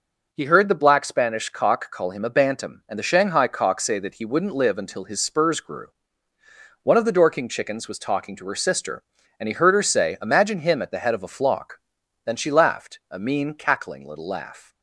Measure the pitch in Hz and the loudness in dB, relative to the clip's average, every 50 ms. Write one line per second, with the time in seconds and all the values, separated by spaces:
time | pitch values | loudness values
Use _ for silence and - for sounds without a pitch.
0 | _ _ _ _ _ _ _ - 143 131 170 190 208 - 190 147 147 143 143 139 | _ _ _ _ _ _ _ -8 0 4 4 4 6 4 0 4 6 6 6 6
1 | - - - - 123 117 110 110 - - - - 123 104 117 - - - - - | 2 -2 -2 0 0 0 -2 -4 -6 -8 -6 0 2 2 2 2 -2 -14 -8 -6
2 | 95 90 95 101 107 120 123 147 139 135 135 - - 78 64 - _ - 110 104 | -6 -6 -4 -4 -6 0 2 2 2 2 0 -4 -8 -12 -12 -16 _ -10 -8 -6
3 | 104 - 170 175 202 202 165 151 131 113 - - 110 95 92 - - - 110 98 | -2 2 2 2 2 4 2 2 2 2 0 0 2 2 2 0 -2 -4 -2 -2
4 | 92 95 - - 117 107 123 160 190 208 143 139 131 110 95 101 98 90 - 104 | -4 -8 -8 -8 -8 -2 -2 -2 -2 -2 -2 2 2 2 2 0 -6 -10 -10 -12
5 | 95 101 104 95 - - _ 156 156 165 156 - _ - 76 65 - _ _ _ | -10 -8 -6 -6 -6 -2 _ 0 0 0 0 -4 _ -10 -14 -14 -14 _ _ _
6 | _ _ _ _ _ _ _ _ _ _ - - - - _ _ _ 127 165 233 | _ _ _ _ _ _ _ _ _ _ -20 -20 -20 -20 _ _ _ 4 4 4
7 | 220 226 180 180 165 160 - 151 127 113 - - 107 - 104 113 - - 104 - | 4 2 4 6 4 6 4 0 -8 -6 -6 -6 -6 -6 -8 -8 -8 -10 -12 -10
8 | - - 104 92 - - 95 - 92 95 101 - - 185 175 - - - 58 - | -4 -2 -2 -2 -2 -8 -14 -12 -10 -8 -6 -2 -2 -2 -2 -2 -4 -6 -10 -10
9 | _ _ _ _ _ _ _ _ 110 110 107 - 165 185 190 208 202 - - 110 | _ _ _ _ _ _ _ _ -6 -6 0 4 4 4 4 4 0 2 2 2
10 | 87 80 92 - 104 107 135 175 208 202 220 175 139 170 165 123 92 - - 90 | 2 0 -2 -6 -2 2 4 4 4 2 0 -2 0 0 0 0 -2 -6 -6 -4
11 | - 120 113 101 92 90 - - 131 135 104 - - - - _ _ _ _ _ | -2 -2 -2 -2 -6 -12 -6 -2 0 0 0 0 -4 -16 -20 _ _ _ _ _
12 | _ _ _ _ _ 113 117 - - 151 139 156 165 131 - - - - - - | _ _ _ _ _ -8 -6 -4 -4 2 4 4 4 4 2 -4 -12 -20 -20 -20
13 | _ _ 78 92 101 123 143 147 143 147 151 - - 147 139 - - - 73 - | _ _ -12 -8 -4 -2 -2 -2 -2 -4 -6 -4 0 0 0 0 -2 -14 -14 -14
14 | - 71 76 76 80 90 95 85 67 60 69 - - _ _ _ | -12 -14 -12 -10 -6 -6 -6 -6 -8 -12 -18 -20 -20 _ _ _